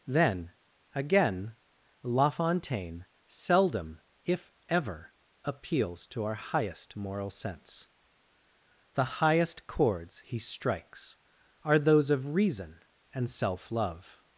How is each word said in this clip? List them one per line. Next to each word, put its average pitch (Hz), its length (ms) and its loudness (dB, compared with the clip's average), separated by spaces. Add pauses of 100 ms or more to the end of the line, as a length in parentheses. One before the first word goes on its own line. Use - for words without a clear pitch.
Then, 113 440 2 (440)
again, 139 600 2 (480)
La 127 260 4
Fontaine 117 760 -2 (220)
seldom, 120 720 2 (240)
if 175 260 -4 (160)
ever, 104 460 -4 (300)
appeals 120 640 -2
to 113 160 -4
our 107 100 -2
highest - 640 -4
moral 101 340 -4
sense. - 580 -10 (1040)
The - 260 -2
highest 160 460 2
chords 92 580 0
he 120 140 -6
strikes - 760 -6 (480)
are 151 140 4
those 147 320 6
of 143 240 0
reason 107 460 0 (320)
and 123 160 -2
self - 420 -4
love. 95 520 -4 (160)